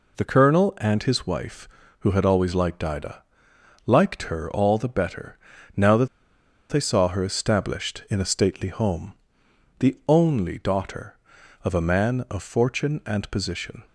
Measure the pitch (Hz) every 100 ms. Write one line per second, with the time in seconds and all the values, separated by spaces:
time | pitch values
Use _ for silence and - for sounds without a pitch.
0 | _ - 104 131 139 165 196 - 107 107
1 | - 123 - 78 62 - - - - _
2 | 104 92 95 95 92 90 90 - - 73
3 | - - _ _ _ _ _ _ - 127
4 | 196 - - 82 78 - 101 110 127 98
5 | 90 - - - _ - - - 101 110
6 | 131 _ _ _ _ _ _ 147 - 107
7 | 90 95 95 - - 104 - - - -
8 | - 104 92 - 98 - 95 - 107 82
9 | 95 - _ _ _ _ _ _ 127 -
10 | - 160 165 131 85 - - 98 95 -
11 | - _ _ - - _ 98 90 82 92
12 | 110 127 123 95 - 120 123 - 143 147
13 | - 107 - 104 92 85 - - -